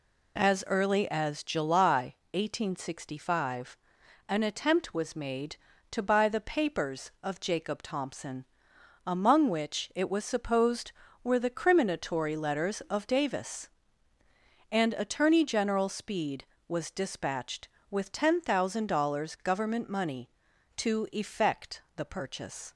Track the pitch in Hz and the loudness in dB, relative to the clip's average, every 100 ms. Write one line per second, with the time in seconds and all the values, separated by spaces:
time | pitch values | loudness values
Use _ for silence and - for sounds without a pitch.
0 | _ _ _ - 196 190 - 196 196 196 | _ _ _ 2 2 2 0 0 2 2
1 | 208 156 151 147 - 160 156 170 185 135 | 0 -2 -2 -4 -4 -2 2 6 6 4
2 | 127 _ _ 180 214 - 208 180 - 160 | 0 _ _ -4 -4 -4 -4 -4 -8 -10
3 | - 151 - 170 135 127 127 - _ _ | -10 -10 -2 0 0 -4 -10 -16 _ _
4 | _ - - 202 214 208 302 339 - 165 | _ -20 -4 0 0 0 2 2 2 -4
5 | 156 160 139 131 151 - _ _ _ - | -4 -6 -6 -6 -8 -12 _ _ _ -6
6 | 196 214 214 214 - - 302 196 139 135 | 2 4 4 0 -4 -2 -2 -2 -4 -6
7 | - _ 196 185 - 165 - 143 - 147 | -14 _ -8 -6 -2 -2 -2 -8 -6 -6
8 | 135 - 147 131 131 _ _ _ - _ | -6 -8 -10 -10 -12 _ _ _ -20 _
9 | - 180 208 302 285 160 147 - - - | -4 2 6 6 6 2 -4 -6 -6 -2
10 | 190 202 - 240 - 233 233 240 - _ | 0 0 -2 -4 2 4 4 0 -8 _
11 | - _ 247 247 240 - 359 359 220 165 | -20 _ 0 0 0 2 6 6 6 0
12 | - 165 156 156 151 147 175 214 - 202 | -2 -2 0 -2 0 0 0 -2 -4 -4
13 | - 262 285 175 - - - _ _ _ | 0 0 2 -2 -6 -12 -14 _ _ _
14 | _ _ _ _ _ _ _ 220 226 - | _ _ _ _ _ _ _ 2 2 0
15 | 208 - 302 330 302 220 202 196 190 - | -6 2 6 6 4 2 2 2 0 -4
16 | - 190 147 135 - _ _ 170 156 - | -6 -4 -2 -6 -12 _ _ -4 -4 -4
17 | 190 - 151 135 - - - _ _ 202 | -6 -2 -4 -4 -6 -12 -14 _ _ -6
18 | 190 - 311 339 294 196 185 220 214 160 | -4 0 2 2 2 2 2 -2 0 0
19 | 147 147 160 - - 190 220 233 226 196 | 2 0 -6 -6 -2 0 0 -4 -4 -4
20 | 175 127 120 _ _ _ _ - 226 220 | -4 -4 -12 _ _ _ _ -6 -2 -2
21 | 214 214 202 - 208 - - - _ - | -2 -6 -8 2 2 2 -10 -18 _ -10
22 | 147 185 135 - - - - | -8 -8 -10 -10 -10 -12 -16